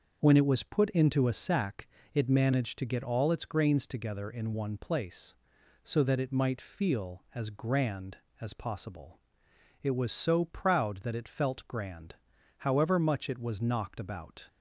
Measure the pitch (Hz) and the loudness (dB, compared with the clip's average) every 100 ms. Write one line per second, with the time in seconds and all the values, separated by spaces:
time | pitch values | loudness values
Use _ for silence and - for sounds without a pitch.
0 | _ _ 147 143 139 131 - - 208 170 | _ _ 8 8 6 2 0 0 2 4
1 | 156 143 123 113 - 165 101 - - - | 4 6 2 2 0 0 0 -8 -20 -20
2 | - 147 123 135 135 131 120 - 120 123 | -4 -2 4 4 4 2 -2 -6 -4 -4
3 | 127 123 147 170 - 156 151 143 - 117 | -2 0 2 0 -2 0 4 2 0 -8
4 | 110 101 101 120 110 107 104 107 - 160 | -6 -6 -6 -4 -4 -2 -4 -6 -4 -4
5 | 92 - - _ _ _ _ _ - 160 | -4 -10 -16 _ _ _ _ _ -2 2
6 | 131 131 131 131 131 131 - - 196 120 | 2 0 0 0 0 -2 -10 -4 0 0
7 | 92 92 _ 123 107 104 117 139 123 98 | -4 -10 _ -8 -8 -6 -2 0 0 -2
8 | 95 - _ _ 110 - 123 101 - 85 | -10 -14 _ _ -12 -8 -6 -6 -8 -12
9 | 69 - _ _ _ _ _ _ 139 127 | -18 -20 _ _ _ _ _ _ -2 0
10 | 120 - - 170 170 - 190 175 107 95 | -2 0 2 2 0 -2 0 2 0 -4
11 | 120 117 117 - 139 131 - 120 98 82 | -6 -6 -8 -4 -2 -2 -8 -8 -8 -10
12 | 80 - _ _ _ _ 139 135 160 185 | -16 -20 _ _ _ _ 0 2 2 2
13 | 156 143 - 123 120 101 117 120 98 - | 2 -2 -4 -6 -6 -2 0 -2 -4 -8
14 | 95 95 80 - - _ | -8 -10 -12 -18 -20 _